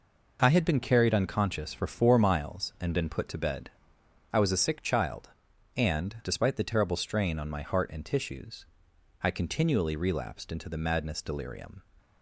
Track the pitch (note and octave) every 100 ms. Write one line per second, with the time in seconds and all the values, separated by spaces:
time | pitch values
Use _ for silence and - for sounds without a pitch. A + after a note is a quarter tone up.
0 | _ _ _ - B2+ E3+ E3 C#3+ - B2
1 | A#2 G#2 F#2 - G2 - D#2 - F2+ -
2 | A#2 B2 G2+ E2+ D2 - - - F2 E2+
3 | E2 - - D#2 D#2 C2+ - _ _ _
4 | _ _ _ A2+ G2 F#2 - - - A#2+
5 | D#2+ G#1 - _ _ _ _ - A2+ D#2
6 | F#2+ A2+ - - B2+ C#3 - A2+ F#2 F2
7 | - A2 F#2+ D#2 D2+ D2 D2 F#2+ - D#2+
8 | - C#3 - C2+ - - - _ _ _
9 | _ _ F2+ - E2 - E3 B2 D#2+ D#2
10 | F2+ D#2 A1+ - - E2 - D#2 D#2+ E2
11 | D2+ D#2 - C#2+ B1+ G#1 G1+ F#2 _ -
12 | _ _